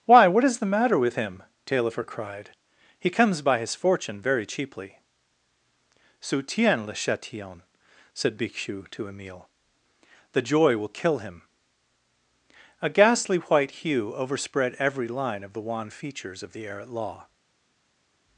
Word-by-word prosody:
"Why, 240 Hz, -3 st, +12 dB
what 220 Hz, +8 st, +4 dB
is 255 Hz, -4 st, +3 dB
the 220 Hz, -, -2 dB
matter 210 Hz, +5 st, +3 dB
with 120 Hz, -1 st, +1 dB
him?" 100 Hz, -6 st, -5 dB, 0.2 s
Taillefer 120 Hz, -2 st, -1 dB
cried. 105 Hz, -2 st, -11 dB, 0.5 s
"He 180 Hz, -, +1 dB
comes 190 Hz, -5 st, +3 dB
by 130 Hz, -4 st, +4 dB
his 115 Hz, -, -4 dB
fortune 175 Hz, -, 0 dB
very 130 Hz, 0 st, 0 dB
cheaply." 100 Hz, -5 st, -9 dB, 1.2 s
"Soutiens 145 Hz, -, +1 dB
le 105 Hz, -, -8 dB
Chatillon!" 95 Hz, -4 st, -5 dB, 0.5 s
said -, -, -2 dB
Bixiou 95 Hz, -1 st, -6 dB
to -, -, -9 dB
Emile. 95 Hz, -2 st, -15 dB, 0.8 s
"The -, -, +3 dB
joy 150 Hz, -3 st, +4 dB
will 105 Hz, 0 st, -6 dB
kill 165 Hz, -5 st, 0 dB
him." 95 Hz, -7 st, -14 dB, 1.4 s
A 160 Hz, -, 0 dB
ghastly 210 Hz, +3 st, +6 dB
white 155 Hz, -3 st, +1 dB
hue 135 Hz, -10 st, -1 dB
overspread 130 Hz, -1 st, -2 dB
every 135 Hz, -3 st, -1 dB
line 120 Hz, -4 st, -5 dB
of 100 Hz, 0 st, -16 dB
the 110 Hz, -, -8 dB
wan 110 Hz, -1 st, -7 dB
features 110 Hz, -, -11 dB
of -, -, -13 dB
the 110 Hz, -, -12 dB
heir 100 Hz, 0 st, -10 dB
at 100 Hz, -, -15 dB
law. 115 Hz, -2 st, -8 dB
125 Hz, 145 wpm, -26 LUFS, 105-160 Hz, 1.4 s, Why